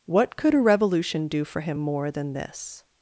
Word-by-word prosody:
What 200 Hz, +8 st, +2 dB
could 310 Hz, -1 st, +2 dB
a 290 Hz, -, +6 dB
revolution 195 Hz, -9 st, +3 dB
do 150 Hz, -1 st, -2 dB
for -, -, -7 dB
him 155 Hz, -2 st, -5 dB
more 145 Hz, -1 st, -3 dB
than 145 Hz, -1 st, -6 dB
this? 135 Hz, -, -10 dB
155 Hz, 200 wpm, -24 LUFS, 145-205 Hz, -, a